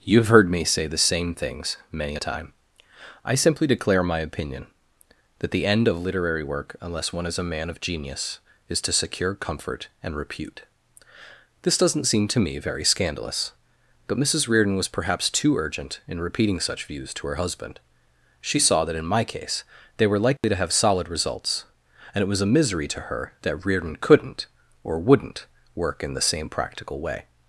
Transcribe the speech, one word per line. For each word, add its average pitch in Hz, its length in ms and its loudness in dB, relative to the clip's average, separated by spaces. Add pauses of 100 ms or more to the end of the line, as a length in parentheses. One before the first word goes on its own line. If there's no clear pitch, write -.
You 98 140 6
have 110 120 6
heard 107 200 10
me 87 140 0
say 80 240 0
the 78 100 -6
same 85 380 0
things - 420 -6 (140)
many 76 260 -6
a 73 60 -6
time. 76 340 -8 (720)
I 120 100 -2
simply 156 320 2
declare 101 380 4
my 85 160 0
opinion 76 460 -6 (720)
that - 140 -4
the 90 120 0
end 107 240 4
of 85 100 2
literary 87 460 -2
work 71 380 -6
unless 85 320 -6
one 87 120 -4
is 85 120 -4
a 87 160 -4
man 80 160 -4
of 82 100 -12
genius 73 600 -8 (280)
is 85 140 -4
to - 100 -4
secure - 420 -2
comfort - 540 -8 (140)
and 80 120 -6
repute. - 500 -8 (1000)
This - 160 0
doesn't 156 280 4
seem 104 220 2
to 123 120 2
me 73 180 0
very 71 260 -6
scandalous. 73 680 -2 (540)
But 101 120 -2
Missus 143 320 0
Reardon 104 260 6
was 92 120 -2
perhaps 87 420 -2
too - 260 2
urgent 78 500 -6
in 87 140 -6
repeating 87 400 0
such - 260 -6
views 67 280 -10
to - 140 -8
her 71 80 -4
husband. - 440 -6 (640)
She - 180 -2
saw 80 240 4
that 82 120 -4
in 80 100 -4
my 95 180 2
case - 400 -8 (320)
they 110 100 4
were 104 140 2
likely 117 300 2
to 98 60 2
have 92 180 -2
solid 92 340 2
results, - 560 -4 (500)
and 101 80 0
it 95 60 2
was 98 140 0
a 101 100 2
misery 107 340 2
to - 140 -6
her 64 300 -8 (120)
that 82 220 -4
Reardon 90 360 0
couldn't - 460 4 (360)
or 80 160 -2
wouldn't - 460 2 (280)
work 82 300 -4
in 71 120 -6
the 65 60 -6
same 78 280 -2
practical - 500 -6
way. 73 280 -6 (220)